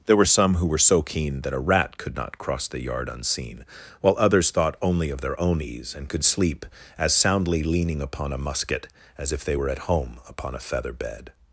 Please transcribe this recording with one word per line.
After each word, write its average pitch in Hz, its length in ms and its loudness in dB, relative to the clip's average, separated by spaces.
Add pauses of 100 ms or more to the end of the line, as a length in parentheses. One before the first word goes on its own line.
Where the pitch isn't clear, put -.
There 110 100 8
were 101 80 8
some 95 300 4
who 85 100 2
were 78 120 0
so 85 240 6
keen 73 400 -4
that 65 120 -4
a 65 60 -4
rat 90 380 0
could 62 180 -8
not 62 220 -8
cross - 300 -6
the 64 140 -8
yard 62 260 -6
unseen, 60 580 -8 (360)
while 98 160 6
others 98 340 6
thought 80 300 0
only 87 280 2
of 67 120 -4
their 67 180 -4
own 85 220 2
ease, 62 340 -10
and 71 140 -10
could 76 160 -2
sleep 85 400 0 (320)
as 80 160 0
soundly 87 500 2
leaning 82 380 0
upon 71 320 -6
a 65 40 -6
musket 69 500 -6 (300)
as 69 140 -6
if 71 140 -6
they 73 100 0
were 69 160 0
at 67 100 -4
home 64 500 -2
upon 65 260 -8
a 60 60 -8
feather 64 320 -6
bed. 58 400 -10 (200)